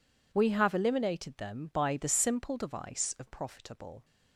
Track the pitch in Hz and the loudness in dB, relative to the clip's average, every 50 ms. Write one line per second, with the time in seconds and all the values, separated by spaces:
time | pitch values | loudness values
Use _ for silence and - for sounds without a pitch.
0 | _ _ _ _ _ _ _ 196 220 226 202 208 214 202 - 185 196 233 262 269 | _ _ _ _ _ _ _ 4 4 4 6 4 4 4 4 4 2 4 2 2
1 | 233 196 175 165 - - - - 107 101 104 123 151 165 _ 156 147 139 143 143 | 2 0 0 -2 -6 -12 -8 -8 -8 -6 -6 -8 -8 -2 _ 2 2 2 2 0
2 | - 147 - 175 - 240 240 247 - - 269 240 220 147 127 - - - 120 - | 0 0 2 4 4 2 2 0 -2 -4 -4 -4 -4 -6 -6 -8 -8 -8 -4 -4
3 | - - - - 127 _ - - 139 127 - - - - 120 _ 76 - 85 113 | -4 -4 -4 -8 -12 _ -8 -8 -8 -8 -8 -16 -16 -16 -14 _ -12 -14 -14 -14
4 | _ _ _ _ _ _ _ | _ _ _ _ _ _ _